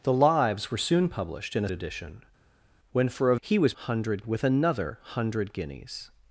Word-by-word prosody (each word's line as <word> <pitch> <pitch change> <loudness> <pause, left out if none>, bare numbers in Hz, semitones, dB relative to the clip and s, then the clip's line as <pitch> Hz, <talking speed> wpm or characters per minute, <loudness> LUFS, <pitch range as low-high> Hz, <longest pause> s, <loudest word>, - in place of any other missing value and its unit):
The 130 - +3
Lives 130 -7 +4
were 115 - -3
soon 175 +1 +3
published 90 - -7
in 110 - +1
a 100 - -2
edition; 90 - -8 0.7
when, 125 0 +3
for 125 +1 +1
a 125 - +6
he 210 - +1
was 145 -8 +4
hundred 110 -3 -3
with 110 +1 -3
another 135 -2 +1
hundred 110 -4 -3
guineas.' 70 -8 -9
120 Hz, 170 wpm, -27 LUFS, 105-135 Hz, 0.7 s, a